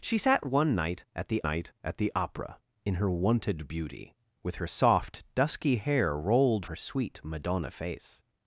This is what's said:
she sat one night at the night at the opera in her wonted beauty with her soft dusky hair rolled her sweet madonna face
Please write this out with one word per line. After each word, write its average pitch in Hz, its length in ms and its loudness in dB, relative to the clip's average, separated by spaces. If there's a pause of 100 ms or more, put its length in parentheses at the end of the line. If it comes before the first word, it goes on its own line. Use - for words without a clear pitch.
she - 160 -2
sat 262 300 2
one 139 300 4
night 85 300 -2 (100)
at 90 120 -6
the 113 160 0
night 78 320 -2 (100)
at 82 120 -6
the 104 180 0
opera - 440 -4 (260)
in 95 120 0
her 95 140 2
wonted 90 580 2
beauty 73 460 -8 (280)
with 90 140 -4
her 85 120 -4
soft - 560 2 (100)
dusky 135 420 0
hair 104 400 0
rolled 110 500 2
her 82 100 -8
sweet - 460 -6
madonna 80 480 -2
face - 520 -10 (240)